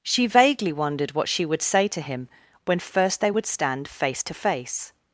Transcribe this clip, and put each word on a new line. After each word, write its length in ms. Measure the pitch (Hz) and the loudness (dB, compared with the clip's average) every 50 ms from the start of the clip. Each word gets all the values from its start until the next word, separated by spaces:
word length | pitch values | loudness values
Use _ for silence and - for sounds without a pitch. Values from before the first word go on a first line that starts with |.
| _ | _
She 240 | - - - 247 | 0 2 2 2
vaguely 460 | 220 - 247 254 285 285 - 208 175 151 | 6 6 6 6 6 4 2 -2 -2 0
wondered 400 | 147 151 147 147 143 143 139 139 | 0 -2 -2 0 -2 -4 -2 0
what 160 | 156 - - | -2 -2 0
she 160 | - - 175 | -2 -2 0
would 160 | 151 156 156 | -2 -2 -2
say 260 | - - - 196 196 202 | 0 2 2 2 2 2
to 120 | - 175 | -2 -6
him 280 | 147 - 135 127 127 - - - _ _ _ _ _ | -6 -6 -8 -8 -8 -12 -18 -20 _ _ _ _ _
when 140 | - 180 175 | 0 0 0
first 420 | - - - 190 185 190 185 - | -2 -2 0 2 2 2 0 0
they 100 | - 208 | 0 0
would 160 | 202 220 214 | 0 0 -2
stand 420 | - - - 156 139 131 135 143 - | -4 -4 -2 -2 -2 -2 -4 -8 -12
face 360 | - - 147 135 127 - - | -4 -2 -2 -2 -2 -4 -8
to 100 | - 165 | -8 -10
face. 580 | - - 208 170 127 123 - - - - - _ _ _ _ | -2 -2 -2 -2 -2 -6 -8 -10 -10 -10 -12 _ _ _ _